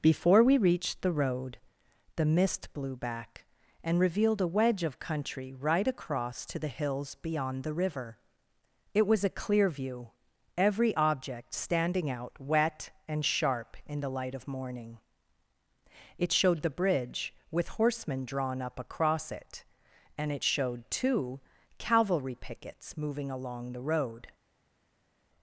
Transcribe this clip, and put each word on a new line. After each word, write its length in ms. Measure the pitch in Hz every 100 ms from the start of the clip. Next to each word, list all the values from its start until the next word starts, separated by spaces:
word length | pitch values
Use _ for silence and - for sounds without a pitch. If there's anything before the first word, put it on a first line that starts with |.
Before 400 | 160 156 175 202
we 160 | 240 277
reached 460 | 190 175 - -
the 80 | 185
road 480 | 156 135 127 131 123 _ _ _ _ _
the 100 | -
mist 440 | 156 165 190 - -
blew 220 | - 135
back 500 | 127 120 117 113 - _ _ _ _
and 160 | 165 175
revealed 420 | 180 175 220 208
a 60 | 175
wedge 360 | 185 226 196
of 160 | 165 -
country 540 | - 151 139 - 131
right 340 | 131 147 170 214
across 560 | 254 - 135 120 127 -
to 100 | -
the 100 | 147
hills 480 | - 147 135 143
beyond 480 | - 165 156 131 131
the 100 | 143
river. 440 | 156 185 147 117 - _ _ _ _ _ _ _
It 140 | 208 202
was 160 | 214
a 160 | 196 -
clear 300 | - 208 196
view, 400 | 143 131 123 117 _ _ _ _ -
every 400 | 202 202 233 -
object 580 | 156 147 135 120 -
standing 560 | - - 165 170 180 151
out 220 | 123 120 -
wet 520 | 139 156 160 - - - -
and 160 | 151
sharp 520 | 143 - 147 120 113 - -
in 140 | 147
the 100 | 139
light 240 | 131 131
of 140 | 131 -
morning. 500 | 135 131 123 117 117 _ _ _ _ _ _ _ _ _ - - -
It 140 | 175
showed 300 | - 190 170
the 80 | 156
bridge 640 | 143 190 147 123 - - _ _
with 160 | 165 -
horsemen 580 | - 226 - - 131 127
drawn 360 | 135 135 131
up 180 | 127 -
across 520 | 123 - 160 156 -
it, 320 | - - - - _ _ - _ -
and 120 | 151
it 120 | 143
showed, 460 | - - 127 123 -
too, 500 | - 254 240 127 135 _ _ _ -
cavalry 580 | - 226 208 165 131 127
pickets 600 | - 123 - - - -
moving 320 | 151 139 139
along 440 | 131 127 120 123
the 80 | 123
road. 480 | 135 160 123 113 - _ _ _ _ _ _ _ _ _ _ _